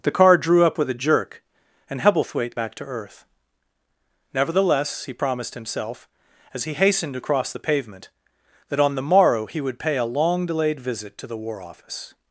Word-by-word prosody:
The - - +1
car 185 -1 +8
drew 175 +1 +5
up 165 - +1
with 150 - 0
a 130 - -2
jerk, 140 +6 0 0.4
and - - -7
Hebblethwaite 120 0 +1
back 115 -2 -5
to - - -10
earth. 115 -7 -10 1.1
Nevertheless, 150 0 +1
he 130 - -8
promised 125 -2 -3
himself, 115 0 -6 0.5
as - - -3
he 155 - -5
hastened 190 -3 +2
across 130 +1 -1
the - - -6
pavement, 130 -11 -3 0.6
that 140 - -4
on 145 -1 +3
the 130 - -3
morrow 150 - +5
he 155 +7 -6
would 130 -3 -5
pay 155 -3 -1
a 120 - 0
long 165 +9 0
delayed 155 -3 -1
visit 105 -5 -6
to - - -9
the 115 - -8
War 110 -2 -8
Office. 85 -2 -11
140 Hz, 180 wpm, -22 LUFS, 120-160 Hz, 1.1 s, car